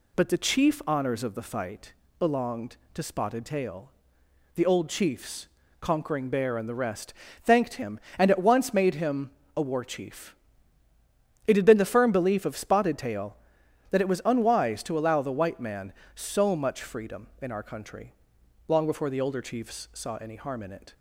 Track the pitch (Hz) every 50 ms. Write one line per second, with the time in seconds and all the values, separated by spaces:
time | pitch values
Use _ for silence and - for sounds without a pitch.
0 | _ _ _ - 175 - 180 165 - - - 262 277 302 294 - - 151 156 147
1 | 135 127 120 107 123 113 101 120 110 - - 110 92 92 107 - - - - _
2 | _ _ _ _ 180 160 143 131 123 120 117 117 113 - - _ _ _ _ -
3 | 156 - - - 110 104 117 117 117 - 151 147 131 107 87 95 123 - _ _
4 | _ _ _ _ _ _ _ _ _ _ _ 170 175 180 185 180 165 147 - -
5 | 214 160 120 - - - - - - _ _ _ _ _ _ _ - - 165 156
6 | 151 - 156 139 131 127 139 135 131 131 120 113 110 113 120 123 131 113 101 -
7 | - - - - - - - - - - 233 240 233 - - - 240 208 214 214
8 | - - - - 185 196 190 185 175 214 240 262 254 - - 190 190 185 151 147
9 | 170 151 143 139 139 127 _ _ _ _ _ 156 151 131 131 127 117 - - -
10 | 98 101 - - - - - _ _ _ _ _ _ _ _ _ _ _ _ _
11 | _ _ _ _ _ _ _ _ _ - 214 202 190 214 220 208 190 - - 247
12 | 247 240 185 190 170 190 202 190 - 151 131 - - _ 190 202 202 175 147 -
13 | - 120 110 101 98 104 - - - _ _ _ _ _ _ _ _ _ - 185
14 | 190 190 185 175 - 214 254 254 214 226 240 208 143 117 107 101 - - 165 156
15 | 151 160 160 147 131 139 131 135 165 170 - - 120 110 104 98 95 98 - -
16 | - - - - - - - 202 202 202 185 156 139 127 - - - - - 123
17 | 110 107 104 95 113 - - - 139 127 113 104 107 - 123 110 104 - - 107
18 | 110 120 _ _ _ _ _ _ _ _ _ _ _ - 160 160 156 156 151 -
19 | 156 139 131 135 131 139 135 127 110 - 123 117 110 - - - - - - -
20 | - 123 113 107 110 110 110 110 - 143 131 117 104 92 98 90 - - - _